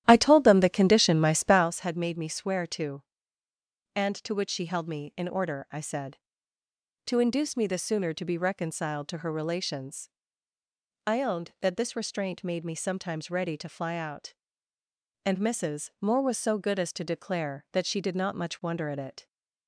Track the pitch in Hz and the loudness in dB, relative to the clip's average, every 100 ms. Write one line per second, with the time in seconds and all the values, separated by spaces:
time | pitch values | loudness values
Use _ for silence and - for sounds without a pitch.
0 | - 233 - 302 247 190 180 - 190 - | 10 8 10 8 10 8 6 6 6 6
1 | - 160 156 156 - 190 170 - 185 165 | 6 4 4 2 4 4 4 -2 -6 -4
2 | 170 165 160 - 196 190 170 - 151 139 | -4 -4 -6 -6 -4 -4 -4 -6 -6 -8
3 | _ _ _ _ _ _ _ _ _ 208 | _ _ _ _ _ _ _ _ _ -2
4 | 202 202 - 202 202 - 165 175 165 151 | -2 -4 -6 -4 -4 -6 -4 -4 -4 -8
5 | 147 - 175 190 180 139 - 147 - 147 | -8 -8 -6 -4 -4 -6 -8 -10 -6 -6
6 | 139 - _ _ _ _ _ _ _ _ | -8 -14 _ _ _ _ _ _ _ _
7 | - 240 240 254 302 - 208 180 - 214 | -2 2 2 0 -2 -2 -2 -2 -2 -2
8 | 175 160 170 170 185 196 165 - 156 151 | -2 -4 -4 -2 -2 -2 -6 -4 -4 -4
9 | 143 165 165 156 156 175 - 143 135 - | -6 -6 -4 -4 -4 -4 -4 -8 -8 -12
10 | - _ _ _ _ _ _ _ _ _ | -16 _ _ _ _ _ _ _ _ _
11 | - 233 262 170 165 _ 190 180 240 - | -2 0 0 -4 -6 _ -4 -2 -4 -4
12 | - - 190 - 180 170 165 160 - 185 | -6 -4 -6 -4 -6 -4 -6 -6 -6 -6
13 | 185 160 - 180 180 151 165 - 165 170 | -6 -8 -4 -4 -4 -6 -10 -8 -6 -4
14 | 156 143 - _ _ _ _ _ _ _ | -8 -10 -16 _ _ _ _ _ _ _
15 | _ _ 196 190 214 240 160 147 - _ | _ _ -4 0 -2 -2 -4 -6 -10 _
16 | 202 254 269 233 233 214 202 196 170 - | 0 2 0 -2 -2 -2 -2 -2 -4 -6
17 | 160 165 - 180 151 139 _ 185 175 202 | -6 -6 -4 -4 -4 -8 _ -4 -2 -4
18 | 185 180 196 - 170 - 170 165 151 143 | -2 -2 -4 -4 -8 -6 -6 -4 -4 -6
19 | 135 - _ _ _ _ | -8 -14 _ _ _ _